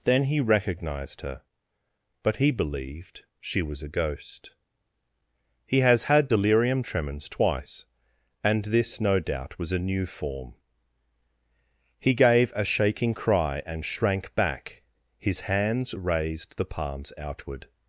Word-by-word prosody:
Then 130 +2 +4
he 150 +2 +1
recognized 90 - -1
her, 65 -1 -8 0.8
but 110 -1 +1
he 140 +2 +4
believed 75 - -6 0.2
she - - -2
was 75 -2 -6
a - - -7
ghost. 75 -1 -5 1.1
He 135 - +2
has 125 -3 +6
had 145 -1 +4
delirium 115 +3 +3
tremens 75 -8 -5
twice, - - -1 0.6
and 105 0 +2
this 115 +2 +1
no 100 -3 +3
doubt 80 - -6
was 85 +1 -3
a 90 - +1
new 95 +1 -2
form. 65 -9 -7 1.4
He 130 - +3
gave 120 0 +6
a 105 - 0
shaking 110 +4 +1
cry 70 -9 +1
and 80 -2 -7
shrank 95 -2 -1
back, - - -2 0.4
his - - +1
hands 110 +6 0
raised 80 -3 -3
the - - -1
palms 70 -3 -6
outward. 70 -2 -10
95 Hz, 130 wpm, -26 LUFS, 75-115 Hz, 1.4 s, has